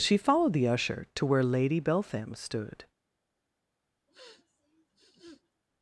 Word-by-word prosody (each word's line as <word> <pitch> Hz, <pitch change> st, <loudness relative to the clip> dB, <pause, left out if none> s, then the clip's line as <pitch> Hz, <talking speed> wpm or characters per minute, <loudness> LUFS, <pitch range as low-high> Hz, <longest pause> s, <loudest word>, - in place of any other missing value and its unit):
She 205 Hz, -, +5 dB
followed 285 Hz, +8 st, +3 dB
the 125 Hz, -4 st, +2 dB
usher 120 Hz, +1 st, -1 dB
to 145 Hz, -, -2 dB
where 135 Hz, -1 st, +3 dB
Lady 130 Hz, +5 st, +1 dB
Beltham 160 Hz, -, -3 dB
stood. 110 Hz, -1 st, -9 dB
135 Hz, 95 wpm, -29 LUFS, 125-195 Hz, -, She